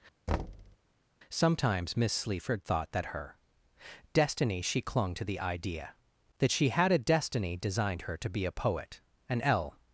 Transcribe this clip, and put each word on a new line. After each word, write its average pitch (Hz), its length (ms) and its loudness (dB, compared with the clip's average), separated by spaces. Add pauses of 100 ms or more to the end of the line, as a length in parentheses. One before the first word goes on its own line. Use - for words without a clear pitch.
(1300)
Sometimes 117 640 2
Miss 117 160 2
Sleaford 104 520 -2
thought 80 280 0
that - 220 -4
her 73 240 -10 (760)
Destiny 120 500 2
she - 180 0
clung 92 340 0
to 95 120 -4
the 95 160 -4
idea 85 520 -4 (440)
that 135 140 4
she 143 180 2
had 180 240 4
a 135 120 0
destiny 104 520 0
designed 98 460 -2
her 82 120 -6
to - 140 -6
be 92 160 -2
a 87 60 -2
poet, - 500 -4 (260)
an - 140 0
L. 110 400 0 (140)